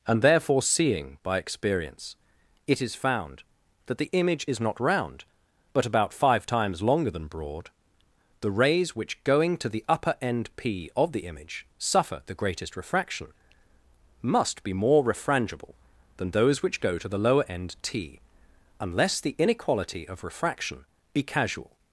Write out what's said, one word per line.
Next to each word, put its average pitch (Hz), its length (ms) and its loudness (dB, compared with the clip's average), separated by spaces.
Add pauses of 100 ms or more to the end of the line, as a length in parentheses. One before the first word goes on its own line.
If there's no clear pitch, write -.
And 113 140 4
therefore 143 420 4
seeing 78 600 0
by 92 140 0
Experience - 760 -4 (520)
it 139 140 2
is 123 140 -6
found 98 460 -4 (460)
that 127 100 -4
the 113 160 -4
Image 175 320 0
is 123 160 -4
not 110 180 -2
round, 120 460 -2 (480)
but 123 140 2
about 107 260 2
five 123 320 4
times 101 380 0
longer 131 280 2
than 80 160 -8
broad, 78 440 -10 (720)
the 107 100 0
Rays 151 440 2
which - 280 -8
going 160 340 4
to - 120 -4
the 110 200 -4
upper - 320 2
end 120 360 -2
P 95 380 -6
of 151 180 2
the 92 140 -6
Image - 400 -14 (120)
suffer - 460 0
the 95 100 -10
greatest 92 420 -4
Refraction, - 520 -4 (920)
must 180 420 0
be 98 100 -4
more 127 300 6
refrangible 120 720 0 (420)
than 92 140 -4
those 127 320 4
which - 180 -2
go 90 180 0
to 101 100 -8
the 101 100 -2
lower 127 300 4
end 90 340 -8
T, 80 380 -6 (600)
unless 107 400 0
the - 180 -4
Inequality 127 680 0
of 92 160 -12
Refraction 90 640 -6 (280)
be 143 100 0
casual. - 560 -4 (140)